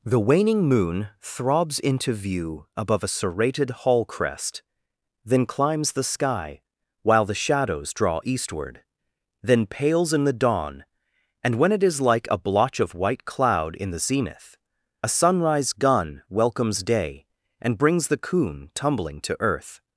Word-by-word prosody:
The 125 Hz, -, +2 dB
waning 190 Hz, -, +4 dB
moon 105 Hz, -5 st, +1 dB
throbs 145 Hz, +3 st, 0 dB
into 130 Hz, -2 st, 0 dB
view 90 Hz, -7 st, -6 dB
above -, -, -1 dB
a -, -, -2 dB
serrated 125 Hz, -, -1 dB
hall 125 Hz, -2 st, +2 dB
crest, -, -, -5 dB, 0.6 s
then 130 Hz, +2 st, +3 dB
climbs 150 Hz, +2 st, 0 dB
the 135 Hz, -, -3 dB
sky, 120 Hz, -, -2 dB, 0.4 s
while 110 Hz, -1 st, +6 dB
the 105 Hz, 0 st, -5 dB
shadows 135 Hz, -, -1 dB
draw 80 Hz, -, 0 dB
eastward, 130 Hz, 0 st, -5 dB, 0.6 s
then 120 Hz, -4 st, +4 dB
pales 160 Hz, -, +1 dB
in 155 Hz, -3 st, +2 dB
the 140 Hz, -1 st, +2 dB
dawn, 105 Hz, -, -1 dB, 0.6 s
and 120 Hz, -1 st, 0 dB
when 180 Hz, -, +5 dB
it 215 Hz, -2 st, +1 dB
is 175 Hz, -8 st, +3 dB
like 115 Hz, -3 st, +3 dB
a -, -, +1 dB
blotch -, -, +1 dB
of -, -, -1 dB
white -, -, -2 dB
cloud 80 Hz, +1 st, 0 dB
in 95 Hz, 0 st, -7 dB
the 85 Hz, -, -7 dB
zenith, 135 Hz, -2 st, -3 dB, 0.5 s
a -, -, 0 dB
sunrise 160 Hz, -6 st, +3 dB
gun 90 Hz, -, +1 dB
welcomes 110 Hz, -2 st, 0 dB
day 100 Hz, -12 st, -2 dB, 0.3 s
and 120 Hz, 0 st, -1 dB
brings 155 Hz, +3 st, +3 dB
the 150 Hz, -, 0 dB
coon 75 Hz, -, -3 dB
tumbling 90 Hz, -, -2 dB
to -, -, -3 dB
earth. -, -, -2 dB
125 Hz, 150 wpm, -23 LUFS, 100-145 Hz, 0.6 s, while